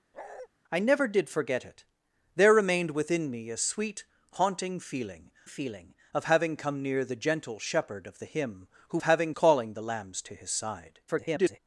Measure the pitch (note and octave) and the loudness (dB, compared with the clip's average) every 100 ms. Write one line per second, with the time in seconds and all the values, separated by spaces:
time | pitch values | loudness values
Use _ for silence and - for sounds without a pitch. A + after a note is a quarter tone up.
0 | _ - - - B4 _ _ E3+ A3 C#4+ | _ -20 -16 -16 -18 _ _ -2 2 2
1 | C4 G3+ D3+ D#3+ C3+ B2 - - _ _ | 4 0 0 -4 -2 -4 -6 -20 _ _
2 | _ _ _ - G#3 A3 F#3+ F3 E3+ D3 | _ _ _ 6 8 8 6 2 0 -2
3 | D3+ E3+ D3+ A#2+ A2+ A2+ - - G#3+ - | 0 0 0 -6 -8 -4 -4 -4 -6 -6
4 | - _ _ - F#3 F3+ F#3 F3+ - C3+ | -18 _ _ 0 0 0 -6 -6 -6 -6
5 | G#2+ E2 D#2 _ - - C3+ G2+ F2 _ | -6 -10 -20 _ -18 -8 -8 -8 -16 _
6 | _ D3+ D3 D#3+ E3 D3+ D3 C#3 C#3 C3+ | _ -4 4 4 4 -2 -4 -4 -2 -2
7 | B2 A#2+ D3+ D#3+ C#3 G#2 - E3 - G2+ | -2 -2 -2 -2 -4 -10 -2 -2 -2 -10
8 | G#2 - - D#3 C3+ F#2+ F#2 _ _ E3+ | -12 -14 -6 -4 -4 -8 -18 _ _ -2
9 | D3+ D#3+ E3 D3 E3 C#3+ A2+ G#2+ A2 A2+ | 2 2 2 4 6 6 2 -8 -6 -6
10 | G2 F2+ - G2+ G2 - A2 F#2+ E2+ _ | -6 -12 -12 -14 -8 -6 -6 -8 -12 _
11 | - D#3 - D3+ F#3 - | -6 -4 -2 0 0 0